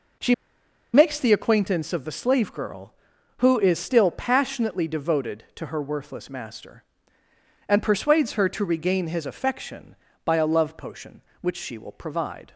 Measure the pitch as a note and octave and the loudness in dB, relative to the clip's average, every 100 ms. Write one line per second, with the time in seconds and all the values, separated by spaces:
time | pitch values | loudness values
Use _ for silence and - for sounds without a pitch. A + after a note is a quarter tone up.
0 | _ _ - A#3+ _ _ _ _ _ B3 | _ _ 0 0 _ _ _ _ _ 6
1 | D#4 - A#3+ G#3 - G#3+ G3 F3 D3+ E3 | 6 4 2 4 4 2 2 -2 -2 -4
2 | C3 - A#3+ C4+ G#3+ - A2+ F#2+ G2 _ | -6 -6 0 0 0 -4 -8 -10 -16 _
3 | _ _ _ _ B3+ B3 G3 E3 - B3 | _ _ _ _ 4 6 4 2 2 4
4 | F#3+ - - C4 C4+ - A3 F#3 D#3+ D3+ | 4 0 0 0 0 -2 -2 -2 -4 -2
5 | C#3+ D3 A#2 G#2+ - - C#3+ D3+ C#3 D3 | 0 0 -2 -10 -14 -12 -6 -6 -4 -6
6 | C3+ B2 - C3+ A2 - - A#2+ _ _ | -6 -14 -10 -10 -10 -14 -18 -20 _ _
7 | _ _ _ _ _ _ - G#3 G#3+ G3+ | _ _ _ _ _ _ 0 0 2 0
8 | C#4+ D#4+ A#3+ - F#3+ - F#3 E3 E3+ F#3+ | 2 2 2 0 -2 0 -2 0 0 -2
9 | E3+ E3+ C#3 - C4 C4 - G2+ G2 G#2 | -2 -4 -6 -4 -4 -4 -12 -14 -16 -20
10 | _ _ - E3 D#3 D#3+ D#3 - B2 G#2 | _ _ 0 2 4 2 2 -4 -12 -12
11 | G#2+ - _ _ F3 F3 - A2+ A2 _ | -16 -18 _ _ -4 -4 -10 -10 -12 _
12 | D#3+ D#3 F#2 F#2 E2+ | -6 -4 -4 -8 -16